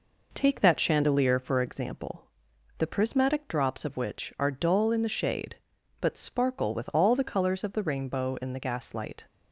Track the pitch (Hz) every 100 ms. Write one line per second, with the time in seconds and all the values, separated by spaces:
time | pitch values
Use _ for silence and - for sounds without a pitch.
0 | _ _ _ - 277 - 190 - - 151
1 | 147 143 131 127 - 131 123 - 123 127
2 | - - _ _ _ _ _ - 120 -
3 | 220 262 269 302 _ 156 135 - 143 131
4 | 113 - - - 139 131 170 190 220 226
5 | 220 - 139 53 - - _ _ _ _
6 | 170 - - - 254 254 110 107 - 151
7 | 196 247 262 202 185 185 196 214 180 139
8 | 135 131 131 131 131 127 131 123 - 113
9 | 107 - - _ _